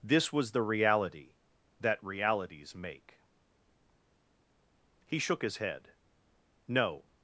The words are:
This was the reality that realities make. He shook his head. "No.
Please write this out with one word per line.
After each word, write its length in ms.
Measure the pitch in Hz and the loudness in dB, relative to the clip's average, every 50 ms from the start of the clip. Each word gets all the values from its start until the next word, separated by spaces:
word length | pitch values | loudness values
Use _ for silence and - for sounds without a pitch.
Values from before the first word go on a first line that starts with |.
| - | 2
This 300 | 107 139 160 - - - | 4 4 4 4 2 0
was 180 | 147 131 110 | -2 -2 2
the 120 | 107 123 113 | 0 0 0
reality 720 | 107 110 107 107 107 107 107 98 87 76 78 67 64 _ _ _ _ _ _ _ _ _ _ | 2 2 4 6 6 6 4 2 0 -4 -12 -20 -20 _ _ _ _ _ _ _ _ _ _
that 220 | - 113 107 - | 0 0 0 0
realities 720 | - 98 98 98 104 107 110 101 92 82 85 76 71 - | -4 -10 -6 -2 0 0 0 0 -2 -6 -10 -16 -16 -16
make. 460 | - 90 90 87 71 67 _ - - _ _ _ _ _ _ _ _ _ _ _ _ _ _ _ _ _ _ _ _ _ _ _ _ _ _ _ _ _ _ _ _ _ _ _ _ _ _ | -12 -10 -10 -10 -10 -12 _ -20 -20 _ _ _ _ _ _ _ _ _ _ _ _ _ _ _ _ _ _ _ _ _ _ _ _ _ _ _ _ _ _ _ _ _ _ _ _ _ _
He 140 | _ 156 160 | _ -4 -4
shook 220 | - - 175 - | 0 -2 -2 0
his 160 | - 110 - | -2 -4 -4
head. 340 | - 107 95 73 67 - - - _ _ _ _ _ _ _ _ _ _ _ _ _ _ | -4 -4 -4 -6 -8 -12 -20 -20 _ _ _ _ _ _ _ _ _ _ _ _ _ _
"No. 440 | - 123 131 117 92 76 69 - _ _ _ | 0 2 2 2 2 -2 -6 -16 _ _ _